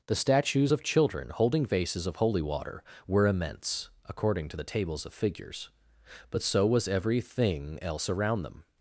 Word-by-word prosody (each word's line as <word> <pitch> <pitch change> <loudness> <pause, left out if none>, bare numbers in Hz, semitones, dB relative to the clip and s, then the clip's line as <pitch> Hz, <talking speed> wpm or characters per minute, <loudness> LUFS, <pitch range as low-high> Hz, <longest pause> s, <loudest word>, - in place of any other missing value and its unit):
The - - 0
statues 140 +1 +4
of 150 - +3
children 155 -1 +1
holding 120 +6 +2
vases 90 -4 -1
of 90 - -5
holy 110 -5 +2
water 75 -3 -6 0.2
were 100 +2 +4
immense, 90 -6 -2 0.2
according 105 -8 -2
to 90 - -11
the - - -7
tables 90 -9 -4
of - - -14
figures, - - -5 0.6
but - - -3
so 100 +1 +5
was 115 -3 +3
every 110 +6 0
thing 80 - -2
else 80 +4 -3
around 105 +1 0
them. - - -14
100 Hz, 170 wpm, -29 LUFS, 85-120 Hz, 0.6 s, so